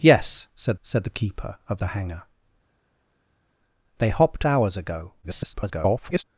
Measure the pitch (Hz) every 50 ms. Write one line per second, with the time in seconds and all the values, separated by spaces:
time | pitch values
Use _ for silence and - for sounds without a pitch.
0 | - 160 139 113 - - - - - _ _ - - - 107 - - - - 117
1 | 98 - - - 113 101 - - - - - - _ - 113 - 101 98 - 101
2 | 95 87 85 87 - _ _ _ _ _ _ _ _ _ _ _ _ _ _ _
3 | _ _ _ _ _ _ _ _ _ _ _ _ _ _ _ _ _ _ _ _
4 | 117 110 101 - 160 156 - - - 147 143 135 110 98 - 95 82 - 82 82
5 | 82 87 _ _ - 85 90 - - - - - - 101 - 80 - 95 110 -
6 | - - 175 180 - _ _